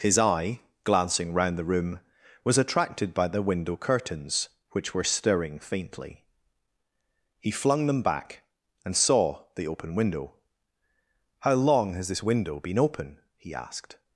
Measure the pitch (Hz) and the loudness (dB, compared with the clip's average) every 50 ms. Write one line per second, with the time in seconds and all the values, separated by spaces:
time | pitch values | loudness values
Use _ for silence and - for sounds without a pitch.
0 | - 104 92 110 110 107 90 80 82 98 123 - _ _ _ _ _ - 104 92 | 4 4 4 6 4 4 4 2 -2 -4 -6 -8 _ _ _ _ _ 2 2 4
1 | 90 90 - - 87 85 85 90 90 90 87 85 82 85 92 90 87 87 87 92 | 4 2 -2 -2 -2 0 2 2 2 2 0 -2 -2 0 0 0 0 -2 -6 -8
2 | _ _ _ _ _ - - _ _ 123 123 135 127 - - 170 175 - - - | _ _ _ _ _ -20 -20 _ _ 2 2 2 2 2 2 0 0 0 -2 -6
3 | 104 92 80 95 90 87 85 104 101 98 92 87 82 85 87 - - - 131 120 | -6 -2 0 0 0 0 0 0 0 0 0 0 -2 -4 -6 -4 0 0 0 0
4 | - - 85 76 71 - - - - - _ _ _ _ - 95 82 - - 92 | 0 -6 -10 -10 -8 -4 -4 -4 -4 -6 _ _ _ _ -6 -4 -4 -2 -4 -2
5 | 90 - - - - 110 98 87 85 78 76 73 - - - 95 87 - - - | -2 -2 -2 0 2 2 2 2 0 -4 -8 -12 -8 -6 -6 -6 -6 -8 -12 -12
6 | 67 - 80 _ _ _ _ _ _ _ _ _ _ _ _ _ _ _ _ _ | -12 -12 -14 _ _ _ _ _ _ _ _ _ _ _ _ _ _ _ _ _
7 | _ _ _ _ _ _ _ _ - 107 107 - - 139 139 151 151 143 139 131 | _ _ _ _ _ _ _ _ -6 -4 -4 0 2 2 2 2 2 0 0 2
8 | 101 95 78 69 - - - - _ _ _ _ _ _ _ _ _ 90 90 - | 0 0 0 -2 -6 -12 -20 -20 _ _ _ _ _ _ _ _ _ -4 0 2
9 | - - 135 117 92 76 73 - - _ _ - 87 78 82 - - 82 82 104 | 4 4 4 4 4 2 0 -6 -16 _ _ -6 -6 -6 -6 -6 -8 -4 -2 0
10 | 113 104 82 73 69 - _ _ _ _ _ _ _ _ _ _ _ _ _ _ | 0 0 0 -4 -6 -8 _ _ _ _ _ _ _ _ _ _ _ _ _ _
11 | _ _ _ _ _ _ _ _ - 139 135 127 131 151 147 127 107 98 90 92 | _ _ _ _ _ _ _ _ 0 2 2 4 4 4 4 4 2 0 -2 -4
12 | 92 90 95 - - 107 117 120 95 78 73 73 - 85 92 113 147 151 - - | -4 -4 -4 -2 0 0 0 0 0 -2 -6 -6 -6 -2 2 2 2 2 0 -6
13 | 73 69 73 _ _ _ _ _ - 87 76 62 62 - - - - _ - _ | -10 -10 -12 _ _ _ _ _ -14 -10 -10 -10 -10 -10 -14 -16 -16 _ -20 _
14 | _ _ _ | _ _ _